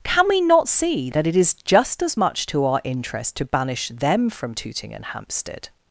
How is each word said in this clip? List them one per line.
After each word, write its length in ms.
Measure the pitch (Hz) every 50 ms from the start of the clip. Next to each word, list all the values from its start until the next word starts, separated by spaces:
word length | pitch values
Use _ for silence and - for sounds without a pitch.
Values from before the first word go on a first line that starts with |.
| _
Can 220 | - - 349 370
we 140 | 403 392 381
not 260 | 349 330 330 330 -
see 420 | - - - 320 349 320 165 127 127
that 160 | - 151 156
it 80 | 165 165
is 180 | 185 180 - -
just 480 | _ _ - 190 202 269 - - -
as 180 | 349 330 -
much 300 | 226 190 170 - - -
to 160 | - - 147 139
our 160 | 131 131 135 -
interest 520 | 131 131 127 120 - - 110 107 - -
to 100 | - 139
banish 440 | - - 131 131 131 123 - - -
them 400 | 113 120 143 143 175 226 247 233
from 240 | - - - 120
Tooting 400 | 113 - - 113 117 - - 110
and 120 | 110 104 -
Hampstead? 640 | - - 110 104 - - - - - - - - - _ _ _ _